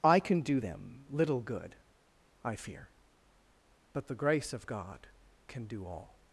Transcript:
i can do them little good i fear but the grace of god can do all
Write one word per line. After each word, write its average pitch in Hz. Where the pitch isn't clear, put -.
i 165
can 185
do 139
them 98
little 147
good 107
i 113
fear -
but 139
the 131
grace 143
of 120
god 98
can 120
do 104
all 87